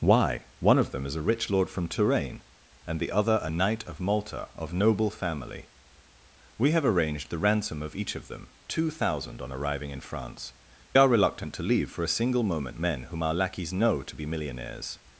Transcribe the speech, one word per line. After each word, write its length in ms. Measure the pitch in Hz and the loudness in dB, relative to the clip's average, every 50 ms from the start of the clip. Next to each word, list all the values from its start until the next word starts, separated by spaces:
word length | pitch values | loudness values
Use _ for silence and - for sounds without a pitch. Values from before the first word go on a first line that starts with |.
| 80 | 6
"Why, 420 | 90 110 120 - 71 60 60 - - - - | 6 6 6 4 0 -2 -4 -8 -14 -12 2
one 200 | 82 98 123 139 | 6 6 6 6
of 100 | 104 - | 4 0
them 160 | - 67 67 | -2 -6 -4
is 100 | 69 71 | -4 -4
a 60 | 80 | 0
rich 300 | 76 92 113 - - - | 0 0 0 0 0 0
lord 180 | 98 95 92 - | 2 2 2 0
from 180 | - 95 87 | -2 -4 -4
Touraine 540 | 82 - - 104 113 139 110 73 64 57 - - - - _ - _ - - - | -4 0 0 2 2 2 0 -2 -4 -8 -12 -16 -20 -20 _ -20 _ -20 -16 -8
and 120 | 82 82 78 | -6 -4 -2
the 120 | 82 - | -2 0
other 280 | - 101 101 113 110 107 80 | 0 0 2 2 2 0 0
a 80 | 80 | -2
knight 340 | 80 85 92 104 113 110 - | 0 0 2 0 0 -2 -6
of 160 | - 76 - | -10 -8 -4
Malta, 480 | 87 98 104 107 101 - - 60 50 - - | -2 0 0 0 -2 -4 -8 -8 -10 -10 -8
of 160 | - 80 76 | -8 -6 -4
noble 380 | 85 90 101 113 110 95 110 104 | 0 4 4 4 4 4 0 -2
family. 580 | - - 98 87 80 73 60 53 53 - - - - - _ - - - - - - - - - - - - - - | -2 -4 -4 -4 -4 -4 -6 -8 -10 -12 -12 -16 -20 -20 _ -20 -20 -20 -20 -20 -20 -20 -20 -20 -20 -20 -20 -20 -2
We 140 | - 117 147 | 0 2 2
have 140 | 160 165 143 | 4 4 4
arranged 440 | 127 95 87 80 78 76 73 - - | 4 4 4 2 2 0 -4 -4 -4
the 80 | 87 | -2
ransom 460 | 80 90 104 107 107 101 - 82 73 76 | 2 2 4 4 2 0 -2 -6 -6 -6
of 140 | 78 - | -6 -4
each 180 | 95 104 - - | -6 -6 -4 -6
of 140 | 71 - - | -8 -10 -10
them, 180 | 60 52 50 - - - - - | -12 -12 -12 -18 -20 -20 -12 -6
two 220 | - 160 165 160 | -2 -2 -2 -2
thousand 500 | 160 - 117 92 80 71 62 60 58 - | -2 -2 0 0 0 -2 -4 -8 -8 -8
on 100 | - 65 | -8 -6
arriving 380 | 67 65 71 71 73 69 73 71 | -4 -4 -2 -2 -2 -2 -4 -6
in 100 | 69 69 | -8 -10
France. 540 | - - - 71 62 58 55 - - - - - - - - - - - - | -8 -8 -8 -8 -8 -8 -10 -12 -14 -14 -16 -20 -20 -20 -20 -20 -20 2 4
Are 140 | 135 139 131 | 6 6 8
reluctant 420 | 123 107 98 85 - - 95 76 - | 8 6 6 4 2 -2 -8 -8 -6
to 60 | - | -4
leave 280 | 85 98 123 101 73 64 | 0 2 2 2 2 -2
for 140 | - - 85 | -2 -4 -2
a 140 | 80 - - | -2 0 0
single 240 | 117 127 123 123 | 0 2 2 2
moment 380 | 117 98 85 78 69 60 60 62 | 2 2 0 0 -2 -4 -4 -2
men 220 | 85 87 78 64 | 0 0 0 -2
whom 200 | 76 73 80 80 | -6 -6 -4 -2
our 120 | 82 80 80 | 0 0 0
lackeys 400 | 87 95 90 - - 87 80 92 | 0 0 -2 -2 -6 -6 -4 0
know 280 | 92 113 117 90 69 65 | 2 2 2 2 0 -4
to 120 | - - | -8 -8
be 100 | - 73 | -8 -6
millionaires. 720 | 76 80 80 76 71 62 62 58 57 55 55 52 - - - - - - | -4 -4 -4 -4 -4 -6 -6 -8 -8 -10 -10 -10 -12 -12 -14 -18 -20 -20